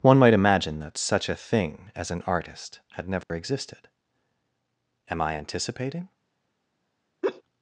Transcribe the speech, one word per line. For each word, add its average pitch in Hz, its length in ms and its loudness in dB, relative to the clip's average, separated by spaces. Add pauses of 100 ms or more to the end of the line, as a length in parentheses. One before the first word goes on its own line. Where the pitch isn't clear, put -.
One 135 160 8
might 123 160 8
imagine 95 460 2
that 76 180 -14
such - 320 -2
a 87 60 -2
thing 90 600 -4
as 92 140 -8
an 87 160 -6
artist - 540 -6 (120)
had 82 180 -12
never 90 260 -6
existed. - 540 -10 (1200)
Am 82 120 -4
I 78 140 -2
anticipating? 127 720 -8 (1500)